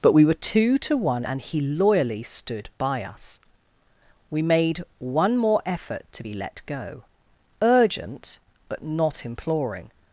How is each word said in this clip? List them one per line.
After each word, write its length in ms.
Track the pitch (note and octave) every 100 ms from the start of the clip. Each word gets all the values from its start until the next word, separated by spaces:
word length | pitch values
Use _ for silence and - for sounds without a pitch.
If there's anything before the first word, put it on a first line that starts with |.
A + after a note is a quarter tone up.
But 120 | C3+
we 120 | D#3
were 80 | D3+
two 440 | D#3 - A3 A3+ C4+
to 180 | - D4
one 280 | E3+ B2 -
and 140 | C3+
he 200 | - D#3
loyally 640 | C#3 D3+ G3+ G3 B2 G#2+
stood 460 | A#2 - - A2 - _
by 240 | C3+ C3
us. 380 | F2 - - - _ _ _ _ _ _ _ _ _
We 120 | D#3
made 400 | E3 E3 E3 E3 - _
one 380 | B2+ C#3+ G3 B3
more 260 | A3 G#3+
effort 400 | - F3+ - A3 -
to 120 | -
be 120 | G#2+
let 280 | G2+ F#2+ - -
go, 380 | C#3+ F#2+ - _ _ _ _ _ _
urgent, 760 | A3+ B3+ A3+ - F2 C3+ - - _ _ _
but 140 | -
not 400 | D#3 D#3+ D#3 -
imploring. 680 | A#2+ A#2 - D#3+ B2+ F#2 - _ _